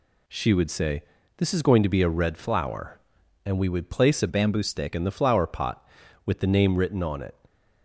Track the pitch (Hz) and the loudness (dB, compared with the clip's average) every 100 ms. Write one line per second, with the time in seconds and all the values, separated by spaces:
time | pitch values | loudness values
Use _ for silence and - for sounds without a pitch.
0 | _ _ _ - 117 92 80 - 78 73 | _ _ _ -2 2 2 2 -2 -2 -4
1 | _ _ _ _ 175 180 147 117 101 95 | _ _ _ _ -4 0 4 4 4 2
2 | 85 82 85 80 - 104 67 52 50 - | 2 2 -2 -4 -4 -4 -4 -8 -12 -18
3 | _ _ _ _ 101 95 95 87 85 - | _ _ _ _ -6 -2 0 -2 -6 2
4 | 131 151 92 98 107 104 - - 73 85 | 2 2 -2 0 0 0 -4 -6 -6 -4
5 | 90 - 139 110 82 - 64 - _ - | -4 -2 0 0 -2 -4 -6 -6 _ -20
6 | - _ - 92 95 98 98 92 92 98 | -20 _ -6 -2 2 4 4 2 -2 -2
7 | 85 71 58 _ _ _ _ _ | -6 -6 -10 _ _ _ _ _